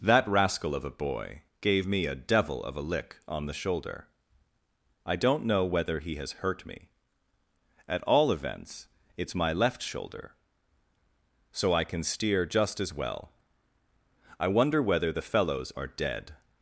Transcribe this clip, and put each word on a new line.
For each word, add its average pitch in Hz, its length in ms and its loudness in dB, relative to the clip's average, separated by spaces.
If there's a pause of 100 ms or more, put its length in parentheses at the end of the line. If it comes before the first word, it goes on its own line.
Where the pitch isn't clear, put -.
"That 117 260 6
rascal 98 460 2
of 67 100 -4
a 71 60 -6
boy 60 540 -6 (180)
gave 98 260 2
me 95 200 0
a 69 100 -2
devil 78 480 2
of 67 140 -6
a 73 40 -4
lick 76 360 -4 (100)
on 73 200 -4
the 76 60 -6
shoulder; - 540 -4 (1000)
I 90 120 0
don't 127 260 2
know 101 220 4
whether 85 340 0
he 78 160 -4
has 71 240 -8
hurt 95 260 -4
me - 220 -14 (1000)
at 87 140 -2
all 139 280 6
events 65 560 -6 (300)
it's 113 180 -6
my 85 160 2
left 98 300 0
shoulder, - 540 -10 (1160)
so 92 220 0
I 82 100 2
can 85 200 -4
steer 98 420 0
just 104 360 0
as 85 140 -4
well. 58 380 -8 (1040)
I 87 80 0
wonder 135 360 4
whether 85 300 2
the 78 100 -4
fellows 73 540 0
are 67 120 -6
dead." 65 460 -6 (280)